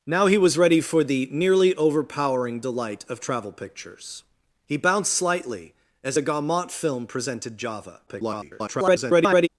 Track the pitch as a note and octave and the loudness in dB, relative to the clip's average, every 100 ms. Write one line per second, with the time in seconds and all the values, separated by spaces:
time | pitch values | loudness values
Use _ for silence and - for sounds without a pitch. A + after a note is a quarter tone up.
0 | - F3 G3 G#3 F3+ C#3+ F3 E3 - E3 | -2 2 4 6 4 4 4 4 4 0
1 | C#3 C3+ C3+ C#3+ F#3 F#3+ F#3 F3+ D#3 D3+ | 2 0 -2 -2 2 4 4 4 2 2
2 | C#3+ - C#3+ B2+ A#2+ A#2 B2+ B2 A2+ G#2 | -4 -4 -2 -2 -2 -6 -6 -4 -6 -8
3 | - A#2+ - B2 G#2 - G2 - E2+ - | -12 -10 -4 -6 -6 -12 -16 -14 -20 -18
4 | - - _ _ _ _ _ D3 F3+ G3+ | -18 -18 _ _ _ _ _ 0 0 0
5 | F#3 - F3 F3 B2 G2+ E2 _ _ _ | 0 0 0 -2 -4 -12 -12 _ _ _
6 | C3 D3 C#3 D3+ D3 E3+ F3+ - D#3+ B2+ | -4 -2 -2 -4 -2 -2 -4 -6 -4 -4
7 | A#2 C3+ B2+ A#2 B2+ A2 A#2 G#2+ F#2 - | -6 -6 -6 -8 -10 -8 -8 -8 -12 -20
8 | _ G2+ A2 G#2+ G2 - G#2+ C3 F#3 F3+ | _ -8 -6 -6 -10 -10 -6 0 2 2
9 | B2+ E3+ F#3 F#3 E3+ | 4 4 6 4 4